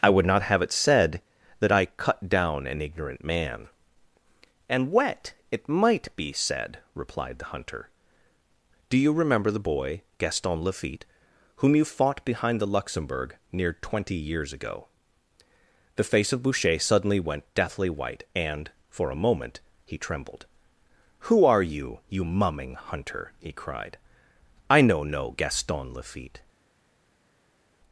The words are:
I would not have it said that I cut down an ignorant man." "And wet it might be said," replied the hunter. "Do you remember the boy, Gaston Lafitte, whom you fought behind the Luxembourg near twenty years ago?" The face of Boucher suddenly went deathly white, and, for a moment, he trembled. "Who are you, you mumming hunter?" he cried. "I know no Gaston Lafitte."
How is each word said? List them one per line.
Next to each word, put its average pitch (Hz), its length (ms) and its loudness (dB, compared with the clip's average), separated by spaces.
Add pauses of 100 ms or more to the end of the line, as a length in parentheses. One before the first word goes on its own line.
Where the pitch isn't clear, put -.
I 101 60 8
would 95 160 6
not 98 180 2
have 95 180 2
it 85 100 -2
said 90 500 2 (380)
that 104 120 2
I 98 160 4
cut - 440 -4
down 78 380 0
an 76 140 -6
ignorant 73 420 -8
man." 76 440 -4 (1000)
"And 131 220 0
wet - 420 0 (160)
it - 180 -6
might 196 480 2
be 73 160 -4
said," - 460 -6 (160)
replied 64 460 -8
the - 120 -12
hunter. - 380 -12 (1000)
"Do 127 80 4
you 143 140 4
remember 135 380 2
the 104 180 -2
boy, 73 360 -2 (160)
Gaston 82 440 -2
Lafitte, - 420 -6 (500)
whom 139 180 4
you 151 100 6
fought 139 400 0
behind 117 380 -2
the 101 60 0
Luxembourg 73 680 -4 (160)
near 90 220 -2
twenty - 400 -6
years 76 400 -4
ago?" 53 340 -10 (1080)
The - 140 -2
face 104 220 2
of 127 120 -2
Boucher 104 340 2
suddenly 101 420 2
went 78 360 -6
deathly 92 340 0
white, 69 320 -8 (140)
and, 76 340 -4 (180)
for 78 220 -2
a 76 160 -2
moment, 87 340 0 (240)
he 82 140 -12
trembled. - 480 -10 (760)
"Who 220 220 6
are 110 200 8
you, 71 440 -6
you 95 160 -4
mumming 82 520 0
hunter?" - 680 -10
he - 120 -12
cried. - 440 -10 (720)
"I 143 140 8
know 90 220 6
no 69 340 -4
Gaston 69 560 -4
Lafitte." - 480 -14 (1500)